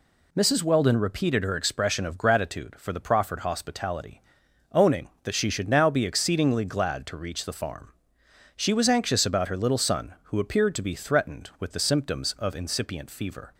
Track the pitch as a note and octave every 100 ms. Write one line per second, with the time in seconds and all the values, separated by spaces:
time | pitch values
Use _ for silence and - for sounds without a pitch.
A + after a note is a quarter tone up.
0 | _ _ _ F3 G3+ C4+ E3 D#3 C3+ A#2
1 | G2+ - F#3 B2 F#2+ F2 - - G2+ -
2 | F2+ F2+ A2+ A2+ F2+ - B1 - - E2+
3 | - A2 G2 F2 F2+ E2+ - - G2 E2+
4 | G#1+ - _ _ _ _ _ D3+ G3 G2
5 | - _ - - A2 - G2 C#3 D#3 C#3
6 | G2 - - E3 D3 A#2 G2 G2 F2+ C2+
7 | C#2 D#2+ E2+ E2 - - D#2 G1+ - _
8 | _ _ _ _ - - - A3 A#3 A#3+
9 | - A#2+ - F#2+ F2+ F#2 A#2 C3 - D#2+
10 | A1+ - - G#2 G2+ G#3+ G#3+ - G2 E2+
11 | - D3 - C2 - _ F2+ E2+ - C#3+
12 | C#3 C#2+ C2+ - G2+ F2+ F2 - - F2
13 | - - G2 - -